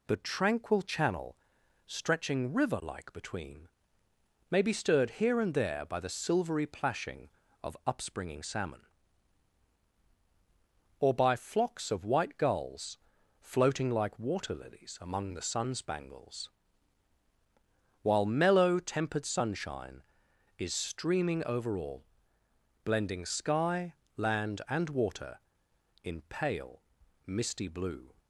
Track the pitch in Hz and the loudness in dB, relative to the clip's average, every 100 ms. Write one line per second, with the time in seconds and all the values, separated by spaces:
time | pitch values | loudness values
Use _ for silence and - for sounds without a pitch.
0 | - 107 - - 190 233 - 208 - - | -2 -2 -2 2 2 2 2 2 2 0
1 | 143 82 64 - _ _ _ _ - - | 0 0 -8 -14 _ _ _ _ -12 -6
2 | - 160 - 139 123 196 285 110 80 67 | 0 0 2 0 0 2 2 0 -4 -8
3 | - 85 - 92 71 73 80 _ _ _ | -12 -14 -8 -8 -8 -14 -20 _ _ _
4 | _ _ _ _ _ 180 202 202 - 151 | _ _ _ _ _ 2 2 2 4 6
5 | 120 - 226 240 208 143 98 73 73 87 | 6 2 2 2 2 2 0 -2 -4 -4
6 | 87 - - 175 165 156 147 - 139 113 | -4 -4 2 2 2 0 -2 0 -2 -2
7 | - 67 65 _ _ _ 80 73 - - | -8 -10 -18 _ _ _ -10 -4 -4 -4
8 | - - 87 76 - 110 90 64 - _ | -8 -6 -6 -8 -6 -4 -4 -8 -20 _
9 | _ _ _ _ _ _ _ _ _ _ | _ _ _ _ _ _ _ _ _ _
10 | _ _ _ _ _ _ _ _ _ _ | _ _ _ _ _ _ _ _ _ _
11 | 139 123 127 123 - 214 233 - - 101 | 2 6 4 4 0 0 0 -2 -4 -2
12 | 101 139 208 - 147 90 65 67 - - | 2 2 2 0 2 2 -2 -10 -14 -14
13 | _ _ _ _ - 135 135 135 131 113 | _ _ _ _ -2 4 4 4 0 2
14 | 104 - 117 190 - 71 62 - - - | 0 -2 -4 -4 -4 -8 -8 -16 -16 -14
15 | 87 95 98 87 - 120 123 127 - 76 | -6 -4 -4 -6 -4 -2 -2 -4 -6 -8
16 | 67 67 - - - _ _ _ _ _ | -10 -18 -16 -14 -14 _ _ _ _ _
17 | _ _ _ _ _ _ _ _ _ _ | _ _ _ _ _ _ _ _ _ _
18 | 107 107 104 120 180 196 180 180 - 156 | 4 4 4 4 6 8 6 2 0 -2
19 | 160 151 - - 117 95 - 67 65 65 | 0 -2 -2 0 0 -2 -6 -8 -10 -16
20 | - _ _ _ _ - 90 - - - | -20 _ _ _ _ -6 -4 -2 -4 -4
21 | 156 185 175 165 - 123 117 98 73 65 | 0 2 2 0 0 -2 0 -2 -4 -8
22 | - _ _ _ _ _ _ _ - 110 | -16 _ _ _ _ _ _ _ 0 0
23 | 101 92 85 - - 151 170 175 175 - | 0 -4 -4 -4 0 2 2 0 -4 -12
24 | _ - 107 107 107 101 - 143 165 139 | _ -2 0 2 0 -4 -2 -2 0 2
25 | 107 - 67 - _ _ _ _ _ _ | 0 0 -12 -12 _ _ _ _ _ _
26 | 90 82 - - 151 87 65 64 _ _ | -8 -8 -10 -4 -2 -2 -8 -16 _ _
27 | - _ - 98 120 - 92 85 92 67 | -20 _ -6 -4 -4 -4 -6 -4 -4 -4
28 | 64 _ | -12 _